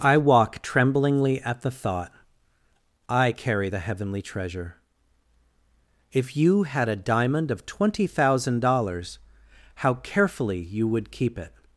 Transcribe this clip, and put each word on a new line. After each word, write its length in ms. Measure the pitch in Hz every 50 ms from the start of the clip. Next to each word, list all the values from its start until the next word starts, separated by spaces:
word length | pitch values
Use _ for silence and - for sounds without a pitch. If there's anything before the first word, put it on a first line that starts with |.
| -
I 140 | 139 139
walk 460 | 151 147 143 131 117 110 107 - - -
tremblingly 760 | - - 135 127 135 135 139 139 143 143 139 135 135 131 131 -
at 180 | 127 120 -
the 80 | - 131
thought, 420 | 127 - - 107 92 90 87 - _ _ _ _ _ _ _ _ _ _ _ _ _ _ _ _ _ _ _
I 240 | - 123 123 131 123
carry 380 | 113 - - 123 107 101 98
the 140 | 95 95 95
heavenly 420 | 82 101 104 95 104 98 98 101
treasure. 540 | - - - 104 92 90 87 92 87 87 - _ _ _ _ _ _ _ _ _ _ _ _ _ _ _ _ _ _ _ _ _ _ _ _ _ _ _
If 260 | - 131 127 127 -
you 260 | 147 156 175 190 202 196
had 240 | 143 131 139 120
a 80 | 113 104
diamond 540 | 98 92 - 113 113 120 127 143 156 160 139
of 160 | 120 - _
twenty 400 | - - - 196 214 208 - 202
thousand 540 | 160 - - 143 135 135 131 123 135 120 120
dollars 580 | 120 127 131 127 113 95 90 87 90 - - - - - - _ - _ - - - - _
how 200 | - - 131 123
carefully 640 | 127 - - - 202 202 185 - - 131 104 95 90
you 280 | 85 85 98 107 113
would 220 | 110 113 117 110 -
keep 300 | - - 127 120 - 95
it. 120 | 82 - - _ _ _ _